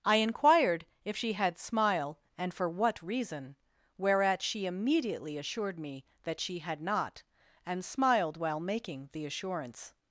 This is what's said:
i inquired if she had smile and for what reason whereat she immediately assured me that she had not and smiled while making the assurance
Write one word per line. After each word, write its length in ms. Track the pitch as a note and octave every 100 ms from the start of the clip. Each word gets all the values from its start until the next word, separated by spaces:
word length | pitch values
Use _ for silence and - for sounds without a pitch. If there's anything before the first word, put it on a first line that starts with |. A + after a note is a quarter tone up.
i 120 | G#3
inquired 680 | A3 A3 A3+ D4 D4+ A#3 E3 - _
if 100 | G#3
she 180 | G#3 A#3
had 240 | G3 F#3+ E3+
smile 600 | - A3+ G#3+ F3+ C#3+ D#3 _ -
and 160 | F3+
for 140 | - F3+
what 320 | E3+ A3+ G#3+
reason 520 | E3 B3 A3 D3 C3+ C#3 _ _ _ -
whereat 440 | G3 G3 G3 F#3
she 240 | - G#3+
immediately 720 | F#3 F3+ A#3 D#4+ A#3+ C#3 D3 D3
assured 420 | C#3+ - G3+ E3+
me 260 | D3+ C3+ _ _
that 160 | - D#3+
she 200 | - F3+
had 220 | D#3+ D3+
not 420 | E3 G#3 B2+ - _ _ _ _
and 200 | - F3+
smiled 520 | F#3 - C4+ A#3 E3 D#3
while 220 | D#3+ D#3
making 500 | F3 A3+ G#3+ C#3 C#3
the 140 | D#3+
assurance 680 | D3 - F#3+ F3 B2+ A2+ - _ _